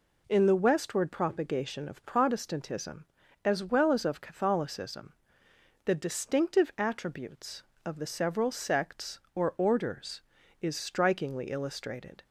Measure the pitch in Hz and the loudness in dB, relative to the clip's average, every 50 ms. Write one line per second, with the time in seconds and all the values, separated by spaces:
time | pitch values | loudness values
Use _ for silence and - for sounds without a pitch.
0 | _ _ _ _ _ - 208 202 196 196 190 185 185 240 285 320 - - - 196 | _ _ _ _ _ 2 4 6 6 6 6 6 6 4 4 4 0 -2 0 0
1 | 180 160 - - 180 160 160 - 156 - 156 131 139 - - - 147 147 - - | 0 0 0 -2 -2 -2 0 -4 -4 -2 -2 -2 -2 -4 -6 -8 -8 -8 -10 -14
2 | _ - - 240 254 269 240 214 - - 175 147 - - 123 - - - - - | _ -2 2 2 2 4 2 -2 -4 -6 -6 -6 -4 -6 -6 -6 -6 -10 -14 -16
3 | 156 _ _ _ _ _ _ _ _ 202 202 185 196 185 247 254 302 320 277 233 | -18 _ _ _ _ _ _ _ _ 2 2 2 0 0 2 4 4 4 4 2
4 | - 160 147 - - - - - 196 196 202 175 151 151 - - 95 92 - - | 2 -2 -2 -2 -10 -18 -6 -2 2 2 2 2 0 -4 -6 -8 -8 -8 -10 -14
5 | - - _ _ _ _ _ _ _ _ _ _ _ _ _ _ _ - 185 151 | -14 -16 _ _ _ _ _ _ _ _ _ _ _ _ _ _ _ -2 0 0
6 | - 170 - - - _ 277 277 330 339 - 381 349 - _ - 208 220 220 - | -2 -6 -6 -6 -4 _ 2 2 2 4 4 4 4 4 _ -2 -2 -2 -2 -2
7 | - 175 143 143 127 - 147 _ - - - - _ _ _ _ _ 170 156 151 | -8 -8 -6 -6 -10 -10 -12 _ -14 -14 -14 -14 _ _ _ _ _ -8 -6 -6
8 | 156 - - - 175 170 170 220 226 254 - - - - 165 139 151 _ - - | -8 -8 -2 -2 -2 0 2 0 0 0 -2 -4 -2 0 0 0 0 _ -10 -14
9 | - - - - _ _ _ 180 175 156 - - 180 202 226 240 190 127 101 - | -12 -12 -12 -14 _ _ _ 0 0 0 2 2 2 4 4 2 0 -2 -4 -6
10 | - - - - _ _ _ _ _ _ _ _ - 165 147 - - - - - | -10 -14 -14 -14 _ _ _ _ _ _ _ _ -4 -4 -4 -4 -8 -4 2 4
11 | 180 185 190 185 165 135 135 127 123 - 135 139 139 139 - - - - 127 123 | 4 4 4 2 -2 -4 -4 -6 -4 -4 -4 -4 -4 -6 -8 -8 -10 -10 -10 -10
12 | 113 - - - _ _ | -12 -16 -18 -20 _ _